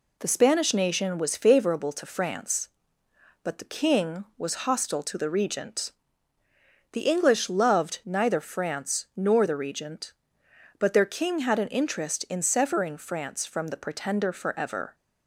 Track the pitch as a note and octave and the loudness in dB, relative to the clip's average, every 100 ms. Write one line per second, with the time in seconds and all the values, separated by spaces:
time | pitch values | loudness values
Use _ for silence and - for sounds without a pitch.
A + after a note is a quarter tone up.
0 | _ _ F#3+ - B3 D#4+ D#4 G3+ F#3 E3+ | _ _ -4 4 4 4 2 2 0 0
1 | F#3+ F3 D#3 - G#3+ C4+ F#3+ D#3+ D3 D3 | -2 -2 -4 4 6 6 6 -2 -4 -6
2 | - - F3 F#2+ - - - _ _ _ | -10 -4 -4 -4 -4 -6 -6 _ _ _
3 | _ _ _ _ F3 - - - D#4 B3+ | _ _ _ _ -8 -8 -14 -2 2 4
4 | E3 E3+ G#3 _ E3+ - - B3+ - D3+ | 2 -6 -12 _ -6 -4 0 0 0 -4
5 | - F#3+ D#3 F3+ G3 - - - - _ | -4 -4 -2 0 0 -4 -8 -8 -10 _
6 | _ _ _ _ _ _ _ _ _ A#3 | _ _ _ _ _ _ _ _ _ -2
7 | C4 E4+ E4 A3 - F#3 A#3+ G3 D#3+ - | 2 4 4 4 0 2 4 4 2 -8
8 | F#3+ F#3 A#3 E3+ - - F3+ C#3+ C3+ - | -6 -2 0 0 -4 -6 -4 -4 -4 -6
9 | - - G3 A3+ F#3+ C#3+ C#3 - D3+ D#3+ | -6 -2 2 4 4 0 -4 -8 -12 -12
10 | - _ _ _ _ - - _ G3+ G#3 | -16 _ _ _ _ -20 -20 _ 4 6
11 | G3+ - F4 F4 B3+ A3 G3+ A3+ D4 - | 4 0 -2 0 2 0 0 -2 -2 -4
12 | D3+ - - F3+ E3 B3+ C4+ E4+ F3 D3 | -4 -6 -4 -2 0 2 2 0 -2 -6
13 | - E3+ C3+ - - E3 D#3+ D3+ - D3+ | -6 -6 -6 -8 -6 -4 -6 -6 -8 -6
14 | G3 G#3 G3 - E3+ - D3 G2 - _ | -2 0 -2 -2 -6 -4 -6 -6 -8 _
15 | _ _ | _ _